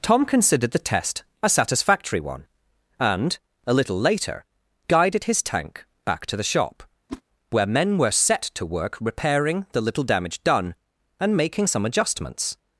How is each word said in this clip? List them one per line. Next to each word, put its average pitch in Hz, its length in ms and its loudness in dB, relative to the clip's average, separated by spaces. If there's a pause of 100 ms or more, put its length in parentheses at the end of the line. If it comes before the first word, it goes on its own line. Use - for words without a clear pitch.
Tom 254 240 4
considered 147 460 2
the - 160 -2
test - 360 -2 (200)
a 214 60 2
satisfactory - 680 2
one 71 260 -8 (540)
and, 113 400 0 (260)
a 120 80 0
little 123 260 0
later, 180 460 -2 (420)
guided 180 360 2
his - 180 0
tank - 440 -8 (200)
back - 220 -4
to 104 100 -6
the 101 120 -4
shop, - 340 -2 (680)
where 104 160 2
men 175 320 2
were 117 140 2
set - 300 0
to - 240 -8
work 82 360 -4
repairing 147 680 -2
the 120 100 0
little 113 220 -2
damage 92 400 -2
done 98 320 0 (440)
and 208 160 2
making 170 320 0
some 107 200 0
adjustments. - 720 -4 (220)